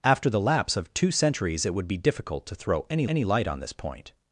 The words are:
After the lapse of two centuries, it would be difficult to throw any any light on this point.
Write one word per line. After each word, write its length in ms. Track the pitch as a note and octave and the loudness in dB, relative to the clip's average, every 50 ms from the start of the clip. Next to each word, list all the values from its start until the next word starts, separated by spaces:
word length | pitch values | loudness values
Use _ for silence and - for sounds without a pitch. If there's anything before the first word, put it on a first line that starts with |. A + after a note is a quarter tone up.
| - | 6
After 280 | C3 C3+ - - C#3 | 6 4 6 4 0
the 80 | G#2+ G#2 | 2 2
lapse 360 | G2 B2 D#3+ C#3+ - - - | 2 2 2 2 0 0 -2
of 160 | G2+ E2+ - _ | -4 -4 -4 _
two 160 | - F3 F#3 | 0 0 2
centuries, 540 | E3 - D#3 D3+ C3+ - G2 F2 D#2+ E2 - | 2 2 2 2 2 0 -2 -2 -2 0 -2
it 100 | - F2 | -2 -2
would 120 | G2 F2+ | -2 -2
be 100 | F2 G2 | -2 -4
difficult 500 | F2+ - D3 - - - - D#2 C#2+ - | 0 0 0 0 0 -8 -6 -8 -8 -6
to 80 | - G2+ | -10 -14
throw 320 | - - G#2 F2 D2+ - _ | -8 0 0 0 0 0 _
any 160 | D#3 D#3+ C#3 | -2 -2 0
any 160 | A2+ D#3 D#3+ | 0 0 0
light 240 | A#2 F#2+ G2+ A#2 G#2 | 2 2 2 0 0
on 140 | - C#2+ C2+ | -2 -4 -6
this 120 | C2 - | -8 -12
point. 400 | - - - D2+ C2 C2 - - _ _ _ _ | -12 -8 -10 -10 -10 -10 -18 -20 _ _ _ _